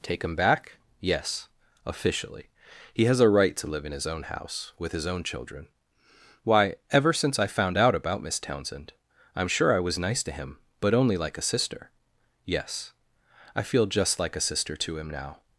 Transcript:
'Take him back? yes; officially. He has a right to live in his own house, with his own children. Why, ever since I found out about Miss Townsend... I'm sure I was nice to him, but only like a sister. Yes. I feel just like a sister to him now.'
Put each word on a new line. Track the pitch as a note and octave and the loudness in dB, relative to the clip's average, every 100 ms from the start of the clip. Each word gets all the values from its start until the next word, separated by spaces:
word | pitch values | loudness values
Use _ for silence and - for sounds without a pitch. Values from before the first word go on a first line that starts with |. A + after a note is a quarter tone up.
'Take | - F2 | -6 -4
him | F2+ | -4
back? | E2 F#2+ D#3 - - _ _ | 2 2 2 -2 -20 _ _
yes; | F2+ D2+ - - - _ _ _ | -2 0 -2 -8 -12 _ _ _
officially. | - - - - - - - _ - - - | -12 -2 -2 -2 -8 -14 -18 _ -20 -20 -8
He | - | 0
has | A2+ B2+ | 2 6
a | A2+ | 8
right | G2+ F#2+ - | 8 4 2
to | D2+ | -6
live | D2+ | -6
in | D2 | -6
his | C#2+ D#2 | -6 -6
own | D#2+ | -6
house, | E2 - - - - _ | -8 -10 -10 -12 -12 _
with | E2 | -6
his | E2+ E2 | -4 -4
own | F2+ | -4
children. | E2 B1+ B1 C#2 - _ _ _ _ _ - _ | -6 -8 -10 -14 -16 _ _ _ _ _ -20 _
Why, | A#2 G#2+ G2 - _ | 4 4 4 -2 _
ever | C#3 D#3 | 4 4
since | D#3+ D3 C3+ | 2 0 0
I | G2+ | 0
found | - F#2+ F#2+ | 2 0 4
out | B2 | 4
about | F2 - G2 | 4 -2 -4
Miss | D#2 - | -4 -6
Townsend... | - C#2+ C#2 C#2 D#2 _ _ _ _ | -6 -8 -8 -12 -16 _ _ _ _
I'm | - F#2 | -4 -2
sure | - D#3+ | 2 4
I | G2+ | 4
was | F2+ E2+ | 0 -2
nice | F2+ B2 | -2 -2
to | - | -6
him, | C#2+ C2+ - _ _ | -8 -12 -14 _ _
but | G2+ | 2
only | A#2 B2+ | 4 4
like | F#2 D#2 - | 2 -2 -4
a | - | -2
sister. | - - - - _ _ _ _ _ | -2 -2 -8 -14 _ _ _ _ _
Yes. | - E2+ - - - _ _ _ _ _ - | -4 -4 -4 -10 -12 _ _ _ _ _ -8
I | - | -6
feel | A2 C3 G#2+ | 0 2 4
just | G#2 F#2 - | 2 0 0
like | E2+ | -2
a | - | -2
sister | - - - D2+ | -4 -4 -4 -4
to | - D#2 | -6 -6
him | D#2 | -8
now.' | D2 C#2 D#2 _ | -8 -10 -14 _